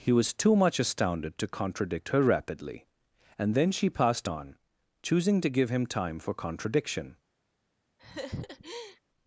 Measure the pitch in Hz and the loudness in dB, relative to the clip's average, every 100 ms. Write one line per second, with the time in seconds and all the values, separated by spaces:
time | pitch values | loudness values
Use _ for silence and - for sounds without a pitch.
0 | - 120 113 - 214 208 185 - 123 - | 4 4 2 2 4 6 4 2 -2 0
1 | 95 85 78 - 104 - 98 - 95 85 | 0 0 -4 -6 -8 -4 -4 -2 -2 -4
2 | - 135 131 85 - 80 71 57 _ _ | 0 2 4 4 0 -8 -10 -12 _ _
3 | _ _ _ - 104 117 175 185 196 - | _ _ _ -2 0 2 2 0 -2 2
4 | 120 117 - 78 71 - _ _ _ _ | 0 0 -4 -6 -10 -20 _ _ _ _
5 | - 170 175 202 160 131 123 123 120 113 | 0 0 2 0 0 0 0 0 -2 -2
6 | 90 82 - - 85 80 110 143 - - | -4 -4 -6 -6 -6 -6 -2 -2 -2 -8
7 | 67 - _ _ _ _ _ _ _ _ | -8 -18 _ _ _ _ _ _ _ _
8 | - 320 269 - - 311 302 466 427 - | -16 -14 -10 -10 -10 -16 -14 -14 -14 -20
9 | _ _ | _ _